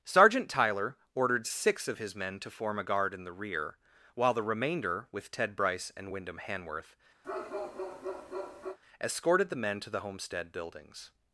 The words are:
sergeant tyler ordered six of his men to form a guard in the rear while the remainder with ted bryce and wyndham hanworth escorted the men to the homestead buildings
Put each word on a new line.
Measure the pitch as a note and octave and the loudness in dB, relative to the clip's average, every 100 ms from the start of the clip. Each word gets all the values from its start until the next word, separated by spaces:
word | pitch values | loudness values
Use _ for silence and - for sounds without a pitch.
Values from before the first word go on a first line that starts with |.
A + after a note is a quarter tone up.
sergeant | - F3+ G#3 B3+ G3+ | 6 10 10 10 0
tyler | C3+ A2+ G2+ G#2+ - _ | 4 4 4 -2 -4 _
ordered | - B2+ B2 | 2 4 4
six | A2+ - G#3+ G3+ - | 0 2 2 2 -4
of | A2 | -4
his | G#2+ | -6
men | G2 F#2+ F#2+ | -4 -6 -6
to | A#2 | -10
form | - A2 G#2 | -4 -4 -2
a | |
guard | F#2+ G2+ G2 | 0 0 0
in | F#2+ F2+ | -2 -10
the | |
rear | F2 G#2 E2 D#2 - _ - - - | -10 -6 -4 -6 -10 _ -20 -14 2
while | B2+ | 2
the | A#2 | 2
remainder | G#2+ A2 C3+ - G2 F2+ A#2+ | 0 0 0 -2 -2 -4 -6
with | G2+ - | -10 -8
ted | - A2 G2+ | -4 -2 2
bryce | F#2+ F#2 - - | 0 0 -8 -10
and | G2 | -8
wyndham | F#2+ F2+ E2 | -8 -8 -10
hanworth | - G2 E2+ D#2 - _ _ _ - F#4+ - G4+ - - F#3+ - F#3 - - - - - - - - - | -8 -6 -6 -8 -10 _ _ _ -10 -10 -8 -8 -8 -8 -10 -8 -10 -10 -10 -10 -10 -10 -12 -12 -18 -8
escorted | A#2 - E3 F#3 F#3 | -6 -2 4 4 2
the | D3+ | -2
men | G#2 G2+ | -2 -4
to | G#2+ | -4
the | G#2 | -6
homestead | G2+ F#2+ - F2+ E2+ | -6 -10 -6 -6 -6
buildings | F2+ E2+ D#2 D2+ D#2+ - _ _ | -8 -8 -12 -18 -18 -20 _ _